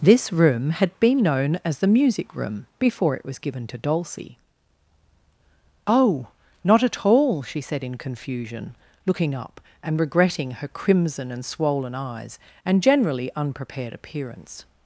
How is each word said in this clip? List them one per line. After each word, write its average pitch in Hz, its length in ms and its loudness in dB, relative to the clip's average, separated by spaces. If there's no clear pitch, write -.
This 214 280 6
room 147 400 4
had 175 280 -2
been 254 220 4
known 147 420 2
as 160 140 -2
the - 80 0
music 233 500 2
room 107 300 -6
before 160 360 0
it - 80 -14
was 135 140 -10
given 123 300 -8
to 120 100 -12
Dulcie. 151 600 -4
'Oh, 214 440 2
not 214 180 6
at - 240 -2
all,' 220 380 4
she - 180 -8
said 135 220 -6
in 127 140 -6
confusion, 120 800 -8
looking 165 300 -2
up - 260 -12
and 156 160 -2
regretting 160 520 2
her 131 160 -10
crimson 165 640 0
and 123 140 -8
swollen 143 480 -4
eyes 120 460 -10
and 190 160 2
generally 175 540 2
unprepared 135 580 -6
appearance. - 720 -12